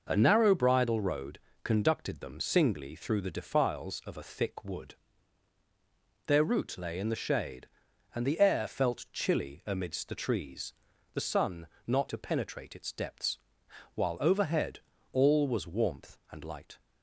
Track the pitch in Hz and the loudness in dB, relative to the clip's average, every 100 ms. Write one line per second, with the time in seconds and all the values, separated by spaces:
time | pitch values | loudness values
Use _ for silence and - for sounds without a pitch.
0 | - 87 127 220 220 196 127 127 120 113 | 0 4 6 6 4 4 4 4 2 2
1 | 95 71 69 73 _ _ - 107 104 160 | 0 -2 -6 -10 _ _ 0 2 4 0
2 | - 76 65 73 - 180 143 73 69 80 | -4 -8 -10 -8 0 2 4 0 -8 -10
3 | - 107 92 87 - 151 123 73 82 - | -2 -2 0 -6 -2 0 0 -2 -8 -8
4 | - 80 - - 113 - 101 87 67 - | -10 -12 -12 -4 -4 -4 -8 -8 -8 -20
5 | _ _ _ _ _ _ _ _ _ _ | _ _ _ _ _ _ _ _ _ _
6 | _ _ - 147 160 226 - - 87 87 | _ _ 2 4 4 0 -2 -6 -4 -2
7 | 107 113 - 131 78 64 - _ _ _ | -2 -2 0 -2 -2 -8 -16 _ _ _
8 | _ 123 123 160 196 135 110 - 127 120 | _ -4 -2 4 4 4 -2 0 0 0
9 | - - - 147 69 73 - 95 90 - | -10 -4 0 0 -2 -8 -4 -2 -2 -6
10 | - 107 - 110 71 65 - _ _ _ | -8 -6 -2 -2 -2 -10 -12 _ _ _
11 | _ - - 202 131 85 80 _ - 131 | _ -8 -2 0 0 -2 -12 _ -2 0
12 | - 110 - 151 107 - - - - - | 0 -6 -4 -2 -2 -8 -12 -12 -12 -6
13 | 87 _ - - _ _ _ - - - | -6 _ -6 -6 _ _ _ -20 -12 -2
14 | 90 85 147 196 165 160 78 - _ _ | -2 2 2 2 2 0 0 -6 _ _
15 | _ 131 139 151 143 113 80 95 107 69 | _ 4 6 6 2 0 -2 0 0 0
16 | - - _ 80 80 76 - - _ _ | -14 -20 _ -12 -8 -10 -12 -20 _ _